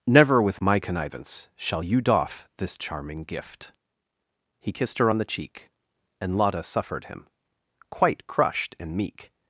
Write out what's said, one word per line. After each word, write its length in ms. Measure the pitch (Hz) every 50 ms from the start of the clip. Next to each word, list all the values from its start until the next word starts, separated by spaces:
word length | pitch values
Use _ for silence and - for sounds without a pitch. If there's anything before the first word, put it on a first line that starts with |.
| _
"Never 340 | - 120 143 151 135 139 123
with 200 | 107 98 95 -
my 180 | 95 98 101 101
connivance 680 | - - 90 85 76 71 65 62 - - - - - _ _
shall 280 | _ - - - 82
you 200 | 85 87 110 127
doff 480 | 113 127 110 90 69 - - - - _ _
This 200 | - 95 90 -
charming 480 | - - - 80 73 71 76 76 80 80
gift." 480 | - 85 71 - - - _ - - _ _ _ _ _ _ _ _ _ _ _ _ _ _ _ _ _ _
He 120 | - 107
kissed 280 | 95 - 127 117 - -
her 100 | 123
on 100 | 113 107
the 80 | 110 107
cheek, 440 | - - - 80 - _ - - _ _ _ _ _ _ _ _ _ _ _
And 180 | 98 92 92
Lotta 260 | 101 104 101 95 85 82
suffered 420 | - - 113 - - 80 67 -
him, 220 | - - 50 - _ _ _ _ _ _ _ _ _ _ _ - _
quite 380 | - - 185 165 - - -
crushed 480 | - - - 143 - - - - - - -
and 160 | 87 80 80
meek. 360 | 98 104 - _ - - _ _ _ _